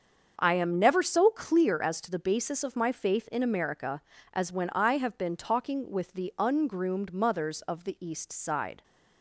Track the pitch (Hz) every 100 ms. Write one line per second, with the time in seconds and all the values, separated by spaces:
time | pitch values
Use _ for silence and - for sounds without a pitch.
0 | _ _ _ - 175 180 175 175 220 349
1 | - 339 403 - - 330 294 156 151 165
2 | - 175 185 220 - 285 269 240 233 254
3 | 196 214 - 233 247 196 151 143 131 147
4 | _ - - - 180 180 180 - 220 277
5 | 254 - 175 175 - 233 262 277 247 196
6 | 180 185 180 - 220 294 294 185 185 190
7 | 196 180 233 175 156 156 - 170 175 -
8 | 175 156 - - - 147 95 52 _ _
9 | _ _